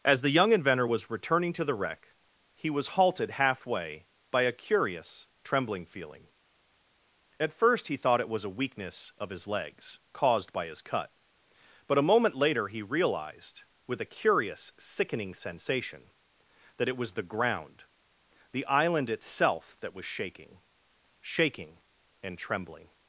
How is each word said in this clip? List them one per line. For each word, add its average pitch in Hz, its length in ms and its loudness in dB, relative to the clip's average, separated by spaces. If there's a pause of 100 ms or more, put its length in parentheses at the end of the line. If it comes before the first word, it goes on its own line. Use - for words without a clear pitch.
As 135 180 6
the 139 100 2
young 180 200 6
inventor 131 360 4
was 117 240 0
returning 170 440 0
to 170 120 -4
the 139 80 0
wreck, 87 420 -6 (400)
he - 140 -6
was 147 200 -2
halted 180 420 2
halfway 110 760 0 (260)
by 127 120 2
a 123 100 2
curious 113 760 -2 (160)
trembling 107 440 -2
feeling. 73 400 -14 (1120)
At 156 140 -2
first 226 340 2
he 139 100 -4
thought 123 220 4
it 107 100 -2
was 110 160 -4
a 98 140 -6
weakness 113 600 -6
of 98 120 -6
his 90 160 -8
legs, 92 540 -6 (120)
caused 117 380 2
by 87 160 -4
his - 160 -12
cut, 92 300 -6 (760)
but 139 120 4
a 151 120 4
moment 226 240 6
later 131 320 2
he 107 160 -6
realized 101 800 -2 (240)
with 113 140 -6
a - 160 -8
curious, 139 600 0
sickening 110 560 -4
sensation 87 720 -6 (720)
that 123 120 0
it 131 80 -4
was 120 160 -4
the 110 100 -4
ground 95 640 -2 (680)
the 131 160 -4
island 147 440 2
itself - 680 0
that 90 140 -8
was 92 100 -10
shaking 92 540 -10 (640)
shaking 85 580 -2 (420)
and 92 160 -8
trembling. 85 520 -6 (200)